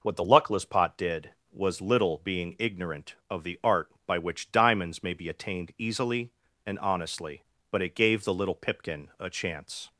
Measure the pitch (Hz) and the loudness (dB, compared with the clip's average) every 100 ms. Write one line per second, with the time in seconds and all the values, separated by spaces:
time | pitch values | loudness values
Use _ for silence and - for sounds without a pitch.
0 | 107 92 87 143 - 101 - 98 87 - | -2 -2 6 6 6 -2 0 2 2 0
1 | 87 82 - _ _ - 95 90 95 120 | -4 -4 -8 _ _ -4 -2 -2 0 2
2 | 95 78 92 92 87 - 117 92 87 73 | 2 0 -4 -4 -6 -4 -6 -4 -8 -8
3 | - - _ 92 85 87 113 92 78 _ | -12 -20 _ -8 -8 -2 2 2 0 _
4 | - 87 85 - - 113 117 107 85 82 | -4 -2 -2 -6 0 6 6 6 0 -6
5 | 90 85 82 - - 90 85 - 113 110 | -6 -6 -8 -8 -8 -6 -8 -6 -4 -2
6 | 123 120 120 _ _ _ - 98 98 92 | -2 -4 -6 _ _ _ -10 -4 -2 -2
7 | 82 - 82 71 _ _ _ 101 90 - | -2 -8 -10 -12 _ _ _ -2 -2 2
8 | 110 110 104 92 98 90 - - - 78 | 4 4 0 0 -2 -2 -4 -6 -6 -10
9 | 73 _ 92 - 92 76 73 - - | -12 _ -10 -6 -6 -8 -12 -14 -14